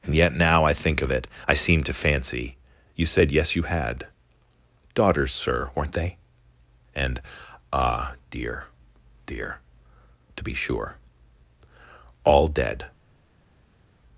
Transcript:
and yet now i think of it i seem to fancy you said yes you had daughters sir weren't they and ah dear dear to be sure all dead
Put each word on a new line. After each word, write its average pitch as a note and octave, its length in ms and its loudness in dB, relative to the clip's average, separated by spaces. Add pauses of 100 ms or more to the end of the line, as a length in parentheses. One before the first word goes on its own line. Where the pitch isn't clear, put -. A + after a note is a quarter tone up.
and D2 120 -2
yet E2 200 4
now E2 280 4
i D2+ 100 4
think D2+ 280 -2
of C2 100 -2
it B1+ 160 -2 (200)
i C#2+ 60 2
seem D#2+ 300 2
to - 100 -4
fancy C2 640 -2 (400)
you E2 100 0
said E2 260 4
yes D2+ 240 2
you E2 80 0
had B1+ 440 -4 (880)
daughters D#2 380 4
sir B1 420 -2
weren't D2 180 -4
they F2 240 -4 (800)
and C2 260 -4 (520)
ah A#1+ 420 -2 (160)
dear A#1 380 -8 (580)
dear - 340 -10 (760)
to - 100 -12
be - 100 -6
sure - 440 -4 (1300)
all C#2+ 240 6
dead B1 380 -4 (1300)